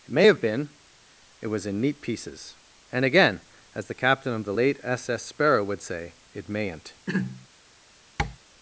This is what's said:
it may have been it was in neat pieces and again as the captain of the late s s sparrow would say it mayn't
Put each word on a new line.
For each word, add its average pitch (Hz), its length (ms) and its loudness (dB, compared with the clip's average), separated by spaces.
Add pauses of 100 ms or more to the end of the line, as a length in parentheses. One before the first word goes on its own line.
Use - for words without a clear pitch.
it - 60 -14
may 156 160 6
have 208 160 8
been 120 300 -2 (680)
it 113 80 -6
was 107 180 -2
in 101 140 -4
neat 139 200 -2
pieces - 560 -10 (340)
and 127 140 0
again 131 360 4 (340)
as 110 120 -6
the - 80 -8
captain 131 380 0
of 107 120 -4
the 101 80 -4
late 127 320 2
s 123 260 -6
s 113 140 -4
sparrow 139 400 2
would 98 200 -4
say 85 320 -8 (180)
it 101 160 -12
mayn't 104 460 -6 (1700)